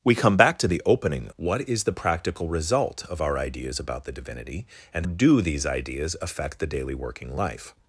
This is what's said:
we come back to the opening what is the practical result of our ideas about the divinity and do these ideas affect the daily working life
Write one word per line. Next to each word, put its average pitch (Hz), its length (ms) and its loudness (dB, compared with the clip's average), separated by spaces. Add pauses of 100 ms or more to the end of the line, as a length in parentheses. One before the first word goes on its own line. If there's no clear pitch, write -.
we 120 120 8
come 107 200 6
back 123 240 4
to 117 80 2
the 87 160 0
opening 71 520 2
what 87 260 -2
is 117 240 -4
the 95 120 0
practical 85 500 -2
result 82 640 0
of 80 140 -4
our 71 160 0
ideas 65 400 -6
about 62 260 -8
the 71 60 -8
divinity 62 560 -10 (260)
and 85 140 -2
do 107 380 6
these 76 260 0
ideas 65 540 -2
affect 76 400 -6
the 73 120 -2
daily 67 220 -2
working 62 400 -8
life 78 400 -4 (140)